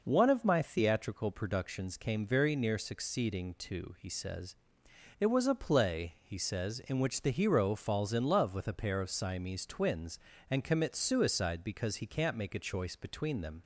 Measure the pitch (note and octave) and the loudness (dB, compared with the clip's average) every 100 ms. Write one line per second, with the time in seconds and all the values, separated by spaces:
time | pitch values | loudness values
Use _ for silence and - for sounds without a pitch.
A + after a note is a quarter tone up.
0 | - D3 B3 C4 G#3 E3+ - - G#2+ A2 | 4 6 6 6 4 2 2 2 4 4
1 | - - G#2+ - G2+ G2 F2 - F#2 - | 0 -2 -4 -2 -2 -2 -2 -6 -6 -4
2 | - G#2+ G#2 C3 D3+ D3 A2+ A2 - G#2+ | -4 -2 2 2 4 2 0 0 -4 -8
3 | - - A2+ F#2 F2+ E2+ - F2+ - F2+ | -6 -2 -2 -2 -6 -8 -6 -6 -6 -12
4 | F#2+ - F#2 F2 F#2 - _ _ - - | -10 -8 -6 -8 -10 -14 _ _ -20 -20
5 | - - G#3 B3+ B3+ C4+ - C#3+ G2 E2 | -20 0 2 4 4 0 4 4 4 0
6 | E2+ - _ F#2+ - F#2+ F#2+ A#2 - C3 | -6 -10 _ -6 -4 -2 -4 -6 -4 0
7 | C3 - C#3+ B2+ G#3+ C#3+ G2 G#2+ - G#2 | 0 0 -2 0 4 4 4 0 0 0
8 | G2+ A#2 C3+ G3 A#2 F#2+ G#2+ F#2+ G#2+ F#2+ | 0 0 2 2 2 -2 -4 -4 -2 0
9 | F#2 - F#2+ F#2 F#2 F#2+ - - F#3+ F2 | -2 -4 -4 -2 -4 -6 -8 -2 -2 0
10 | E2 - - - - C3+ - D#3+ D#3+ - | -6 -10 -18 -20 -2 -2 0 0 0 -2
11 | - B3+ D#3+ - F2 E2+ G#2+ - A2 - | 0 2 2 2 -2 -2 -6 -4 -4 -4
12 | A2+ - D#3+ A#2 G2+ G2 - G2 F2+ - | -6 -2 -2 -2 -4 -4 -4 -4 -4 -6
13 | - - D3+ B2+ D#2 D#2+ | -10 -4 -4 -2 -4 -8